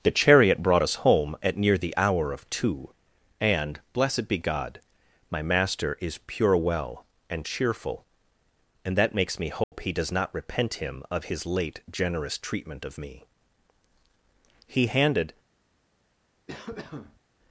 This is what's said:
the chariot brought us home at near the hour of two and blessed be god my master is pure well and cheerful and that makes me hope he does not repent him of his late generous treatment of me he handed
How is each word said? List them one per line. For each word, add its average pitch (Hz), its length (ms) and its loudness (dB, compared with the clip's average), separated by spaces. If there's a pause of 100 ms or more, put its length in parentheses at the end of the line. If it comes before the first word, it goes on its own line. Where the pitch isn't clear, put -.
the 107 80 4
chariot 113 520 6
brought 87 200 6
us 73 140 0
home 80 480 4
at 92 140 0
near 101 200 4
the 87 200 -4
hour 87 340 2
of - 180 -10
two 73 420 -2 (500)
and 76 400 0 (120)
blessed 127 360 -2
be 101 80 2
god 73 420 -4 (500)
my 78 140 -4
master 85 560 0
is 85 260 -6
pure 101 300 2
well 80 500 -2 (240)
and 82 160 -6
cheerful - 640 -4 (800)
and 92 140 -2
that 107 160 2
makes 95 240 -2
me 87 100 -4
hope - 320 -6
he 92 120 -4
does 78 200 -2
not 92 220 -2
repent - 500 -4
him 67 260 -8
of 87 140 -4
his 80 220 -6
late 87 340 -2 (100)
generous 85 460 -2
treatment - 480 -8
of 76 160 -10
me 69 240 -12 (1400)
he 123 220 2
handed 123 460 2 (2250)